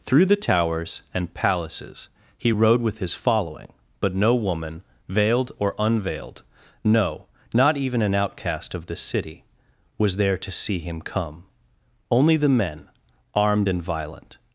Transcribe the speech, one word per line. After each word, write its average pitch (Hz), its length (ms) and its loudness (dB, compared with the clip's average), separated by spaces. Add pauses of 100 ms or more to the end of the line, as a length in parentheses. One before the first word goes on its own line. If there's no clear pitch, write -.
Through 156 220 4
the 190 100 4
towers 82 680 -2 (100)
and 90 200 -4
palaces - 760 -4 (280)
he 117 140 0
rode 110 320 4
with 110 180 -2
his 90 140 -2
following, 95 600 -2 (260)
but 95 160 0
no 104 180 2
woman, 82 480 -2 (260)
veiled 110 500 0
or 202 200 0
unveiled, 98 640 -2 (420)
no, 104 420 2 (260)
not 139 240 4
even 127 240 -2
an 101 140 2
outcast 95 600 -4
of 85 120 -6
the 82 100 -6
city, 80 480 -6 (520)
was 98 200 2
there 98 200 2
to - 160 -8
see - 260 -2
him 82 240 -6
come; 82 440 -6 (640)
only 151 240 4
the 147 120 2
men, 92 400 0 (460)
armed 104 340 4
and 90 160 0
violent. 78 540 -6 (180)